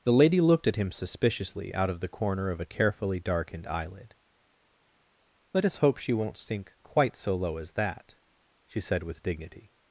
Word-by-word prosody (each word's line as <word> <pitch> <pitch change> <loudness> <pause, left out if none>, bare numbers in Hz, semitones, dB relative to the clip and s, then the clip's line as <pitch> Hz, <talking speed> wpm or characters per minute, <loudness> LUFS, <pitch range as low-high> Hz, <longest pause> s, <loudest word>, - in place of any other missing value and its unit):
The 120 - +5
lady 155 +8 +8
looked 165 0 +6
at - - +3
him 100 -3 -1
suspiciously 100 +1 -2
out 95 0 +2
of 90 -2 -4
the 95 - -4
corner 95 -1 -2
of 90 -2 -4
a 85 - -4
carefully 100 -2 0
darkened 85 -2 -3
eyelid.' 95 +7 -7 1.4
Let 190 +1 +3
us 195 - +1
hope 140 -4 +4
she 125 - -1
won't 110 -1 -2
sink 100 -4 -7
quite - - +2
so 95 - -1
low 90 -3 -3
as 80 +2 -10
that,' 105 -6 -3 0.5
she - - -6
said - - -1
with 85 -1 -10
dignity. 80 -2 -8
95 Hz, 180 wpm, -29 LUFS, 90-110 Hz, 1.4 s, lady